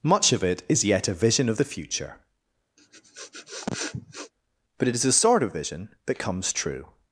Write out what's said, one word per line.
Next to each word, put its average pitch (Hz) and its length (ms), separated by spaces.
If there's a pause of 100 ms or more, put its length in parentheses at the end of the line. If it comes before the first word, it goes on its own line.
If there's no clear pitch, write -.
Much 185 300
of 101 100
it 90 240
is - 160
yet 98 240
a 104 60
vision 113 340
of 110 120
the 139 80
future, - 540 (2500)
but 131 80
it 120 80
is 117 100
a 131 60
sort 220 320
of 92 100
vision 80 360 (160)
that - 140
comes 92 360
true. 67 340 (240)